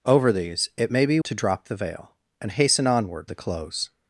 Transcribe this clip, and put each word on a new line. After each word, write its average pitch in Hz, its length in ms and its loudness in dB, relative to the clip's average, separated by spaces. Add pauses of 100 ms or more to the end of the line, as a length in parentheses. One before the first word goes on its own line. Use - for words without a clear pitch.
Over 127 260 6
these 85 460 -2
it 117 140 0
may 131 160 2
be 151 180 2
to - 100 -6
drop 98 320 -2
the 110 100 -8
veil 92 360 -8 (300)
and 104 100 -6
hasten 139 340 2
onward 98 440 0
the - 80 -10
close. - 540 -8 (200)